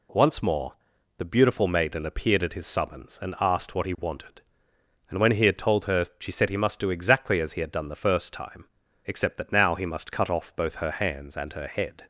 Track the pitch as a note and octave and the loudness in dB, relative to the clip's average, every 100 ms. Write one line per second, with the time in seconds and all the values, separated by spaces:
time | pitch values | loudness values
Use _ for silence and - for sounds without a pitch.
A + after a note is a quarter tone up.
0 | _ - C#3+ - G2 D2+ C2 - _ _ | _ 4 4 4 -2 -2 -4 -12 _ _
1 | _ _ F2 A2 B2+ - F#2+ F2 D#2+ E2 | _ _ -2 6 6 6 2 2 0 -2
2 | D#2 - A2 G2 F2 F#2 E2 - D#2 C#2+ | -6 -2 2 2 2 -4 -4 -2 -2 -8
3 | - - F#2 - G2 F2 - F#2+ F#2 F2 | -16 -10 -10 0 2 2 -2 -4 -2 -4
4 | E2+ D2 - - _ _ _ _ _ _ | -6 -6 -12 -20 _ _ _ _ _ _
5 | _ F2+ A2+ G#2+ G#2+ - - G#2 - F#2 | _ 2 2 6 4 4 2 2 2 0
6 | F2 _ - - G2 G2 G#2 - G2 F2 | 0 _ -10 0 0 2 -2 0 -2 -2
7 | F2+ C3 - F#2 D#2+ - D#2 E2 D2+ D2+ | 2 2 2 0 0 -4 -4 -6 -6 -2
8 | G#2 F2+ - - - - - _ _ _ | 0 2 -2 -8 -12 -14 -20 _ _ _
9 | - - F#2 - - G2+ F#2+ E2 F2+ D#2+ | -10 -2 -2 -2 0 2 4 2 -4 -6
10 | - - G2 E2+ - - E2 - D#2+ - | -8 -4 0 -2 -4 -4 -4 -2 -6 -2
11 | G2 C#2 C#2+ D2+ D2 - C#2+ - F#2+ - | -4 -4 -10 -8 -8 -8 -8 -4 -6 -6